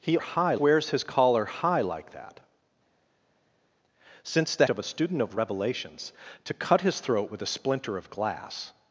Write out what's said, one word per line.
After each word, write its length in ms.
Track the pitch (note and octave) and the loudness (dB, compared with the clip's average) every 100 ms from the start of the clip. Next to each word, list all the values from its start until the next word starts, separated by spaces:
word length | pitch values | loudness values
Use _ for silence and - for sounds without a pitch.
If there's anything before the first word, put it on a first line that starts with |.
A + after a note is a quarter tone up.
He 160 | - E3 | 2 0
high 360 | - - F3 A#2+ | 0 0 2 4
wears 320 | D3 D#3 - | 4 4 2
his 120 | C3+ | -4
collar 440 | - - B2+ A#2+ G#2 | 0 4 6 4 0
high 360 | - E3+ E3+ | -2 0 2
like 300 | G2 D#2 - | 0 -4 -10
that, 280 | - - - _ _ _ _ _ _ _ _ _ _ _ _ _ _ _ _ - - | -16 -18 -20 _ _ _ _ _ _ _ _ _ _ _ _ _ _ _ _ -20 -18
since 320 | - D#3+ D#3+ | -2 0 0
the 100 | - C#3 | 2 2
of 100 | G#2 | 2
a 40 | |
student 400 | - - E3+ E3+ | -4 -2 -2 0
of 120 | G#2 | 0
Revelations 800 | F#2+ A2 G2 G#2 B2+ D#2+ D#2 - - - - | 0 -2 0 -2 -2 -8 -12 -16 -16 -20 -16
to 80 | - | -10
cut 300 | - - F3 | -8 2 4
his 180 | F#3 - | 4 -2
throat 320 | - A2 G2+ | 0 -2 -2
with 100 | G2+ | -6
a 60 | G2 | -8
splinter 500 | - C3+ C3+ B2 F#2+ | -4 -2 -2 -2 -8
of 140 | - | -8
glass. 640 | G2 G#2+ D2+ - - - _ _ | -4 -4 -4 -10 -12 -14 _ _